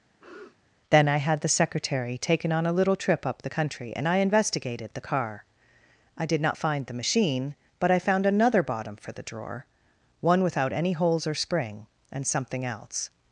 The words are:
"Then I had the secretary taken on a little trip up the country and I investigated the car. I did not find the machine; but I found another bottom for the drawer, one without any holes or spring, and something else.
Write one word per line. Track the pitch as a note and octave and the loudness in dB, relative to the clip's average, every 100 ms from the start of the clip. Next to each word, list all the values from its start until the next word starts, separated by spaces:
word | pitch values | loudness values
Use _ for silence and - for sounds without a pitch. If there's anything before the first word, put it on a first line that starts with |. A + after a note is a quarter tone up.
| _ _ - - - _ _ _ _ | _ _ -20 -20 -20 _ _ _ _
"Then | D3+ D3 | 4 6
I | D3 | 2
had | C#3+ D3+ | 0 0
the | D#3+ | 0
secretary | - E3 D#3 - C3+ B2 B2 | 0 0 -2 -4 -4 -4 -6
taken | - E3 E3 | 0 0 2
on | D#3+ E3 | 0 2
a | |
little | F3 F#3+ | 2 2
trip | F#3+ - D#3+ | 0 2 0
up | C#3 - | 0 -6
the | - | -6
country | - D3+ - A#2+ | -2 -4 -4 -8
and | - D#3 | -4 0
I | F#3 | 2
investigated | G3 G#3+ G#3 D3 B2+ A#2+ A2 | 4 2 2 -4 -4 -6 -8
the | C3 | -10
car. | - C#3+ A2+ G#2 _ _ _ _ _ _ _ - | -2 -2 -2 -8 _ _ _ _ _ _ _ -8
I | D#3+ | -2
did | D#3 | 2
not | D3+ - | 0 0
find | D#3+ D3 B2+ | -2 -2 -4
the | A#2+ | -6
machine; | - A#3 F#3 C3 C#3 - _ _ | 0 2 2 2 -4 -8 _ _
but | F3 | 2
I | F3+ | 4
found | G3+ F#3+ G3 | 4 2 4
another | G3+ A#3+ A3 | 4 4 4
bottom | D3 A2+ A2 G#2 | 2 -4 -6 -10
for | - | -12
the | - | -12
drawer, | - A2+ A2 A2+ - _ _ _ _ _ | -10 -10 -8 -10 -12 _ _ _ _ _
one | D#3+ F3+ | 2 4
without | F#3 D#3 C3 | 4 2 0
any | A#2+ F3 | 0 -2
holes | D#3+ F3 E3 D#3+ | 2 2 2 0
or | |
spring, | D3+ - E3+ A#2 G#2 A2+ _ _ | -4 -2 -2 -2 -8 -18 _ _
and | C#3 C3+ | -6 -2
something | C#3+ B2+ B2+ | -2 -2 -6
else. | B2+ A2 - - - _ _ | -4 -8 -10 -10 -10 _ _